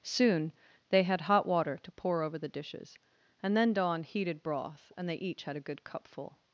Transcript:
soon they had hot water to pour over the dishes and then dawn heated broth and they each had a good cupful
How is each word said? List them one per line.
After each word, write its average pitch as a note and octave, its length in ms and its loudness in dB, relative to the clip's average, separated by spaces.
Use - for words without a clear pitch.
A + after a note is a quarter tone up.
soon E3+ 480 2
they F#3+ 140 6
had F#3 180 0
hot G3 240 2
water E3 360 0
to - 100 -16
pour E3+ 300 -2
over D#3 160 -4
the D3+ 120 -6
dishes - 480 -12
and G3 140 2
then A3+ 180 6
dawn F3 300 0
heated F3 400 -4
broth D3 540 -6
and F3+ 100 -4
they E3 120 -4
each F3+ 240 -6
had C#3+ 120 -6
a D3 60 -8
good C#3+ 220 -10
cupful - 560 -12